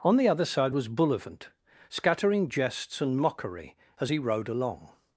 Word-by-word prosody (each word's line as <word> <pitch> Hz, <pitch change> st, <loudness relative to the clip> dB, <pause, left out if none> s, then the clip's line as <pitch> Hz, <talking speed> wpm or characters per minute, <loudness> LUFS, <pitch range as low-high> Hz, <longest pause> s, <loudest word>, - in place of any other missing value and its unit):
On 245 Hz, -, +6 dB
the 260 Hz, -, +5 dB
other 175 Hz, -, +3 dB
side 135 Hz, -3 st, +1 dB
was 135 Hz, -3 st, -1 dB
Bullivant, 140 Hz, +6 st, -1 dB, 0.4 s
scattering 200 Hz, +2 st, +2 dB
jests 130 Hz, +1 st, -3 dB
and 130 Hz, -3 st, +1 dB
mockery 95 Hz, -, -3 dB, 0.2 s
as -, -, -2 dB
he 155 Hz, 0 st, +1 dB
rode 110 Hz, -4 st, -2 dB
along. 115 Hz, -, -4 dB
135 Hz, 165 wpm, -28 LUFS, 115-165 Hz, 0.4 s, On